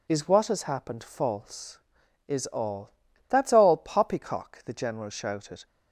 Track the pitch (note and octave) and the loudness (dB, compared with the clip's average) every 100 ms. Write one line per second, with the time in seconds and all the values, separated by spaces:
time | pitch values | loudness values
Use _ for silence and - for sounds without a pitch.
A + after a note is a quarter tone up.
0 | - D#3+ D#3+ G3 A3 G3 - C3+ - A#2 | -2 -4 2 2 2 -6 -4 -8 -8 -12
1 | - - C3+ G#2 - - - - _ _ | -12 -4 -4 -4 -10 -18 -18 -20 _ _
2 | _ _ - C#3 - B2+ A2 G2+ G2+ _ | _ _ -6 -6 -4 -6 -6 -8 -12 _
3 | _ _ _ C4 C4+ A3+ G3 D#3+ - G3+ | _ _ _ 0 6 8 8 6 0 0
4 | A3 E3+ - F#2 - - - A#2 B2 A2 | 0 -4 -6 -10 -10 -16 -14 -8 -8 -8
5 | G#2 - G#2+ G2+ - F2+ - _ _ | -10 -8 -6 -8 -10 -20 -20 _ _